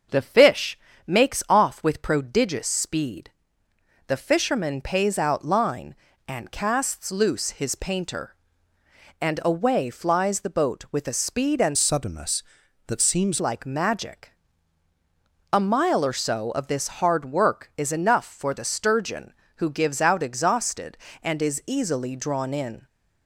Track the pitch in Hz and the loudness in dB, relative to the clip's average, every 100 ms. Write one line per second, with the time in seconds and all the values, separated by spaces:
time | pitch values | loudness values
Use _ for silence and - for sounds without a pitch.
0 | _ 139 - 233 277 - - - _ - | _ -2 4 8 8 8 -8 -10 _ -20
1 | - 196 269 - - 202 165 - 160 151 | 0 4 4 0 4 4 4 2 -2 -2
2 | - 151 127 202 240 135 - - - 160 | 0 -2 2 0 0 -2 -4 -4 -4 -4
3 | 139 90 - _ _ _ _ _ _ _ | -4 -8 -18 _ _ _ _ _ _ _
4 | _ 135 - 330 - 269 156 139 - 190 | _ -6 2 2 2 -2 -2 -4 -2 0
5 | 208 196 151 139 127 202 214 123 73 - | 2 2 0 0 0 0 0 -4 -12 -18
6 | _ _ - 131 180 - 208 247 262 - | _ _ -12 -10 -10 -6 -2 -2 -2 -6
7 | - 190 214 131 - - 135 - - 190 | -8 0 0 0 -6 -6 -6 -4 -4 -4
8 | 170 - - _ _ _ _ _ _ _ | -6 -8 -12 _ _ _ _ _ _ _
9 | - _ 160 156 170 170 240 247 127 - | -20 _ -4 0 0 2 2 2 -2 -4
10 | 170 170 196 196 185 170 143 - - 147 | 0 2 2 -2 -4 0 0 -2 -6 -6
11 | 139 120 - - 277 294 175 143 - 147 | -4 -4 -4 -2 0 2 2 2 2 0
12 | 107 78 76 - - _ _ _ - 113 | -2 -8 -6 -6 -8 _ _ _ -8 -2
13 | - 175 196 165 147 117 135 135 185 226 | 0 2 0 0 -2 -4 -6 -2 0 -2
14 | - - - _ _ _ _ _ _ _ | -6 -14 -20 _ _ _ _ _ _ _
15 | _ _ _ _ _ 202 196 240 359 247 | _ _ _ _ _ 0 2 2 2 2
16 | 139 - - 110 110 - 131 139 - - | 0 -2 -4 -4 -2 -6 -4 -4 -4 0
17 | 180 165 135 151 202 - - - 143 156 | 2 2 -2 0 0 0 -12 -6 -4 0
18 | 190 240 - - 139 135 117 - 214 220 | 2 2 0 -8 -6 -4 -6 -2 0 0
19 | 185 78 62 _ _ _ 160 143 156 139 | -2 -10 -12 _ _ _ -4 0 0 4
20 | 160 185 139 123 170 233 - - 80 - | 4 4 -2 0 2 2 -2 -6 -12 -14
21 | - - 165 156 151 143 - 277 208 131 | -20 -10 -6 0 -2 -2 -4 -4 -2 -2
22 | 127 131 147 135 131 143 127 110 _ _ | -4 -6 -4 -4 -2 -4 -6 -10 _ _
23 | _ _ | _ _